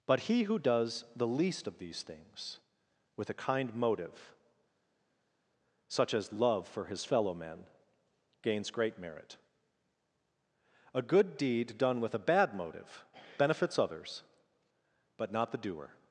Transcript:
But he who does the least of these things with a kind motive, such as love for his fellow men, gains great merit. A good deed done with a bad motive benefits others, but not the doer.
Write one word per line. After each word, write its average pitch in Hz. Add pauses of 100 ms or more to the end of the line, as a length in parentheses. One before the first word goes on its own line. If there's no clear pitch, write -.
But 131
he 233
who 208
does 117 (100)
the 120
least 151
of 87
these 85
things - (560)
with -
a -
kind 131
motive, 110 (1600)
such -
as 107
love 107
for 98
his 98
fellow 104
men, 82 (760)
gains 104
great 110
merit. 82 (1600)
A 131
good 175
deed 117
done 127
with 113
a 113
bad 170
motive - (320)
benefits 151
others, 82 (920)
but 101
not 113
the -
doer. 87 (140)